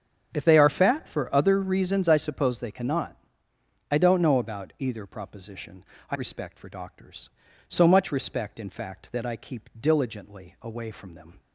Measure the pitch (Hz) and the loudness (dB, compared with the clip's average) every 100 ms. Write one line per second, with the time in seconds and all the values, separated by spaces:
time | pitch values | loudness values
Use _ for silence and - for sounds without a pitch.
0 | _ _ _ 156 165 156 147 - 190 285 | _ _ _ 0 6 8 6 4 2 2
1 | - 156 123 139 165 196 190 190 185 196 | -4 -6 0 2 2 0 0 -2 0 0
2 | 170 156 - - 131 120 113 - 123 160 | 2 2 2 -2 -2 -2 -10 -6 -4 -2
3 | 117 - _ _ _ _ _ _ _ 151 | -4 -12 _ _ _ _ _ _ _ 2
4 | 175 175 165 131 110 101 92 _ 131 110 | 4 4 4 2 0 -8 -12 _ -4 -4
5 | 101 117 98 101 92 95 - 92 - - | -10 -12 -12 -14 -16 -16 -16 -18 -20 -20
6 | _ 139 127 - 90 _ 98 95 90 _ | _ -6 -6 -8 -12 _ -14 -12 -12 _
7 | - - - _ _ _ _ - 170 190 | -20 -20 -20 _ _ _ _ 4 6 6
8 | - 135 - 127 107 - 101 - 98 95 | 4 -6 -4 -6 -6 -8 -10 -8 -10 -12
9 | - 120 117 117 - 120 _ 113 143 156 | -8 -6 -6 -8 -10 -12 _ -4 0 2
10 | 120 104 90 101 87 _ 117 113 113 - | 0 -6 -14 -18 -18 _ -10 -8 -10 -12
11 | 95 85 82 92 _ | -16 -16 -20 -20 _